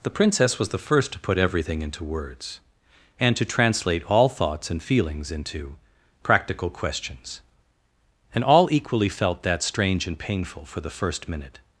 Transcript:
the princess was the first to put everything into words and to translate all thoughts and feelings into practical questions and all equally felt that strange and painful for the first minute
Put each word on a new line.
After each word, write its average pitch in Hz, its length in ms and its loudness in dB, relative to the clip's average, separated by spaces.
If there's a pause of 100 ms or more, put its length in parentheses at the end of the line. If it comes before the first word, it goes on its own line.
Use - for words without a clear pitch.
the 127 60 -4
princess 196 500 2
was 107 100 0
the - 80 -4
first - 360 0
to - 60 -14
put 92 180 0
everything 87 440 0
into 76 220 -8
words 76 560 -8 (600)
and 123 180 2
to 117 80 0
translate 107 580 2
all 117 260 6
thoughts 76 400 -2
and 85 120 -4
feelings 78 500 0
into 76 460 -8 (460)
practical 95 460 2
questions - 720 -8 (920)
and 120 80 2
all 156 280 8
equally 120 380 2
felt 92 340 -2
that 87 200 0
strange 95 440 0
and 82 120 -6
painful 90 460 -6
for - 160 -8
the 80 80 -8
first - 400 -6
minute 73 320 -10 (200)